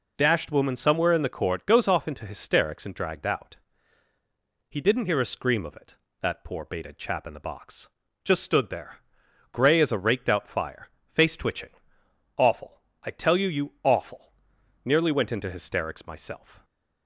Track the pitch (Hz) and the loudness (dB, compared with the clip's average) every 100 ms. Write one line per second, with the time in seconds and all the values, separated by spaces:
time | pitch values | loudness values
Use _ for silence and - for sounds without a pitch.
0 | _ - 147 165 - 147 135 127 147 160 | _ 0 2 2 2 0 0 0 0 2
1 | 170 170 143 - 95 92 - 233 208 175 | 4 2 0 0 -2 0 4 4 4 0
2 | 160 139 101 101 - 165 78 78 104 92 | -2 -10 -10 -10 0 0 0 -6 -10 -6
3 | 82 80 98 95 - - _ _ _ _ | -8 -4 -4 -4 -8 -20 _ _ _ _
4 | _ _ _ _ _ _ _ 147 151 214 | _ _ _ _ _ _ _ -2 0 0
5 | 180 147 120 - 127 117 78 - - _ | 0 0 0 -2 0 0 -4 -12 -20 _
6 | _ _ 92 82 - 87 78 85 76 73 | _ _ -4 -4 -8 -10 -6 -8 -10 -12
7 | - 85 78 76 80 69 - - - _ | -6 -6 -6 -10 -10 -10 -14 -16 -16 _
8 | _ _ - 185 - 151 107 85 - - | _ _ -2 0 2 0 0 -10 -12 -20
9 | _ _ _ _ _ - 135 165 151 107 | _ _ _ _ _ 2 4 6 4 2
10 | 98 131 - 104 - - 78 - - _ | 0 0 0 0 0 -4 -4 -10 -20 _
11 | _ - 160 - 117 - - _ _ _ | _ 2 2 2 -4 -4 -14 _ _ _
12 | _ _ _ - 127 - - _ _ _ | _ _ _ 2 2 2 -10 _ _ _
13 | - - 165 180 196 143 143 _ - 117 | -12 -2 0 2 0 -2 -6 _ 2 2
14 | - - _ _ _ _ _ _ 120 151 | 0 -20 _ _ _ _ _ _ 0 0
15 | 165 143 113 107 95 87 - 92 80 - | 2 0 -2 -4 -6 -8 -4 -4 -4 -10
16 | - 78 - - _ - _ _ _ _ | -14 -12 -12 -14 _ -20 _ _ _ _